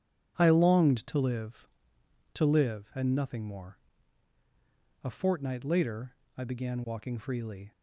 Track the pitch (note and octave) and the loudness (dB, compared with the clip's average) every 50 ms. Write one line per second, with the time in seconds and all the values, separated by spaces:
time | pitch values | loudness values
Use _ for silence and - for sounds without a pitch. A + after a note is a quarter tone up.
0 | _ _ _ _ _ _ _ - F3 E3 D#3+ E3 E3+ F3+ F3+ F3+ E3+ D3 C3 A#2 | _ _ _ _ _ _ _ 4 4 6 6 6 6 6 6 6 6 4 4 2
1 | - - - D3 C3 B2+ A#2+ A2+ A2 G#2+ - - - _ _ _ _ _ _ _ | -2 -4 -2 0 0 0 -2 -4 -6 -10 -14 -18 -20 _ _ _ _ _ _ _
2 | _ _ _ _ _ _ _ - D#3+ D3 D3 D#3 C#3 A#2+ A2 G#2 G2+ _ _ C3 | _ _ _ _ _ _ _ 0 2 4 4 4 2 2 -2 -8 -12 _ _ -2
3 | C3 C3 C3 C#3 C#3 - - A2+ G#2+ G#2 G2+ G2 F2+ F#2 - _ _ _ _ _ | 0 0 0 0 -2 -4 -6 -8 -6 -6 -8 -10 -12 -14 -18 _ _ _ _ _
4 | _ _ _ _ _ _ _ _ _ _ _ _ _ _ _ _ _ _ _ _ | _ _ _ _ _ _ _ _ _ _ _ _ _ _ _ _ _ _ _ _
5 | - C3 - - - F#3 F#3 D3 C#3 C3 B2+ B2 B2+ C#3 E3 F#3 D#3 A#2+ G#2+ A2 | -10 -10 -8 -2 -2 -2 0 0 -4 -6 -6 -6 -4 0 0 0 0 0 -4 -8
6 | B2+ B2+ _ _ _ _ _ - B2+ A#2+ B2+ A#2 B2+ B2 B2 B2 A#2+ A#2 A2+ A2 | -10 -12 _ _ _ _ _ -10 -6 -6 -6 -6 -4 -4 -4 -4 -6 -6 -8 -8
7 | - B2 A#2+ A2+ - - B2+ B2 A#2 A2 G#2 F#2+ G2 G#2+ _ _ | -6 -6 -8 -6 -6 -6 -6 -4 -6 -8 -10 -10 -14 -16 _ _